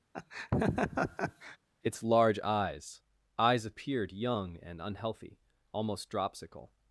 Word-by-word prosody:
Its - - -2
large 115 -2 +7
eyes 105 -2 -1 0.4
eyes 115 0 +6
appeared 110 -2 -3
young 100 -4 -2
and 85 0 -14
unhealthy, 105 +3 -7 0.3
almost 105 -2 -3
dropsical. - - -5
105 Hz, 85 wpm, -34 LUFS, 100-115 Hz, 0.4 s, large